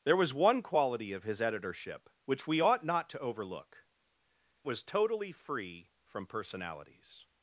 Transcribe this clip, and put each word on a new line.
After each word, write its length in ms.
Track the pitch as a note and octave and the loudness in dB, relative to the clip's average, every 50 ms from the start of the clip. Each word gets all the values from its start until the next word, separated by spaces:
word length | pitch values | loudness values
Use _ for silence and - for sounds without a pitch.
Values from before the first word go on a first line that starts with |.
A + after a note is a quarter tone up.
| _ | _
There 140 | C#3 E3+ | 6 6
was 160 | F#3+ F3+ C#3+ C3 | 6 4 2 2
one 300 | C#3 F3 G#3+ B3+ B3+ - | 6 6 6 6 4 0
quality 500 | - F3 D3+ C#3+ C3 A#2+ A2+ A2+ G2+ G2 | 2 4 4 4 4 2 -2 -4 -4 -6
of 100 | F#2 F2 | -4 -4
his 180 | A2 G#2+ G2 | -4 -2 0
editorship 680 | A2+ A2+ A2 G2+ F#2 F#2 F2 - - F#2+ D#2+ - _ - _ _ _ | 0 0 0 -2 -4 -6 -8 -8 -10 -10 -12 -12 _ -20 _ _ _
which 220 | - C3+ C3 - | -4 -2 -2 0
we 120 | D#3 D#3 D#3+ | 0 2 4
ought 240 | E3 G#3 B3 A#3 G3+ | 6 4 4 4 0
not 260 | D#3+ F3 E3+ D#3+ - | -2 -2 -2 -2 -4
to 100 | - C3+ | -10 -6
overlook. 680 | C#3 B2 A2 A2 G2+ F#2 F2+ D2+ - _ - - _ _ _ _ _ _ _ _ _ _ _ _ _ _ _ _ _ | -6 -6 -4 -4 -6 -6 -8 -10 -12 _ -20 -20 _ _ _ _ _ _ _ _ _ _ _ _ _ _ _ _ _
Was 160 | C#3 A#2+ - | -6 -6 -6
totally 500 | - - - G3+ G#3+ A3 A3+ G#3+ G3+ F#3+ | -8 -4 0 0 0 0 0 -4 -6 -8
free 580 | E3 - - - D3 A#2+ G2 F2+ F2 E2+ E2 _ _ _ _ | -10 -16 -10 -8 -6 -6 -6 -8 -12 -16 -18 _ _ _ _
from 220 | _ - G#2+ F#2+ | _ -10 -10 -10
personalities. 1000 | - - A2 G2+ - - F#2+ F2+ E2+ D#2+ D2 D2+ - - _ _ - - - - _ _ _ | -6 -8 -8 -8 -6 -8 -8 -8 -8 -10 -12 -14 -18 -20 _ _ -20 -20 -20 -20 _ _ _